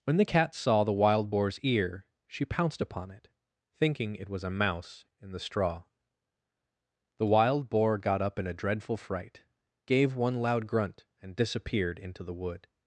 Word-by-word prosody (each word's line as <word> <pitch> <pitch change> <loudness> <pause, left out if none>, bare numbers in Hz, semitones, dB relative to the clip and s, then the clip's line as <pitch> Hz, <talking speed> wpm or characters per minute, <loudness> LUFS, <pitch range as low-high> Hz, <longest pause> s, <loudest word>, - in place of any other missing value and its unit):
When 145 +5 +2
the 210 - +7
cat 165 -4 +3
saw 110 -9 +4
the 105 -1 0
wild 105 +1 +4
boar's 100 -2 0
ear, 100 -8 0 0.2
she 145 - -4
pounced 165 -1 -1
upon 95 +1 -6
it, 95 +2 -21 0.4
thinking 140 -9 0
it 100 -1 -12
was 95 -1 -6
a 95 - -3
mouse 95 -3 -2
in 95 - -17
the 90 - -8
straw. 85 +1 -2 1.3
The 110 - +1
wild 120 +6 +4
boar 110 -1 +3
got 100 0 0
up 100 +1 -3
in 100 - -3
a 90 - -4
dreadful 105 +5 -3
fright, 95 -3 -9 0.5
gave 130 +1 +4
one 125 0 0
loud 120 -2 0
grunt 110 -4 -2
and 95 -1 -15
disappeared 110 -5 -1
into 95 0 -13
the 90 0 -9
wood. 90 -1 -8
105 Hz, 175 wpm, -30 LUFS, 95-120 Hz, 1.3 s, the